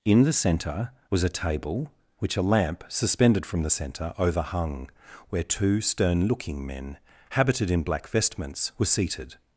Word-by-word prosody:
In 110 +4 +7
the 155 +4 +3
centre, 95 - 0 0.2
was 95 -3 +2
a 90 - +3
table, 95 - -4 0.3
which - - -2
a - - +1
lamp, 95 -4 +2
suspended 115 -6 +3
from 85 - -3
the 80 - -2
centre, - - -1
overhung, 85 -5 -2 0.4
where 85 - -2
two 100 +4 +1
stern 90 -4 +2
looking 75 - -3
men, 70 +1 -10 0.4
habited 130 -6 +2
in 85 -2 +2
black - - -4
vestments, 110 -10 -1
were - - +1
seated. - - 0
90 Hz, 155 wpm, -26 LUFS, 80-110 Hz, 0.4 s, In